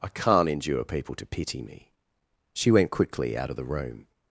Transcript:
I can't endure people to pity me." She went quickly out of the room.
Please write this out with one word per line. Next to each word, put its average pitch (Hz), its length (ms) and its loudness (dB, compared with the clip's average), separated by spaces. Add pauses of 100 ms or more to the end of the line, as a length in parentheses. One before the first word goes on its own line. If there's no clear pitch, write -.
I 95 80 -8
can't 90 400 4
endure 71 340 -2
people - 320 -6
to - 100 -12
pity - 360 -8
me." - 300 -18 (600)
She - 180 4
went 101 200 6
quickly 62 460 -2
out 64 120 -6
of 64 60 -8
the 64 80 -8
room. 62 440 -8 (220)